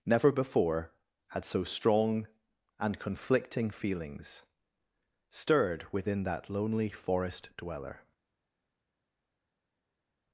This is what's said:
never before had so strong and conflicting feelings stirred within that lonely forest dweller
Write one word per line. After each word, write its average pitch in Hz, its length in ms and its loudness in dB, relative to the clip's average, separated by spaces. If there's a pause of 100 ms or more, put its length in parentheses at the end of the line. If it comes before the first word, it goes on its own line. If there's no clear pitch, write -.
never 117 260 6
before 87 640 2 (340)
had - 180 -4
so 95 220 2
strong 110 600 2 (520)
and 101 200 -2
conflicting 113 720 0
feelings 82 760 -6 (840)
stirred 101 600 0
within 101 320 -2
that 90 260 -4
lonely 107 400 -2
forest 92 680 -4
dweller 76 500 -10 (2250)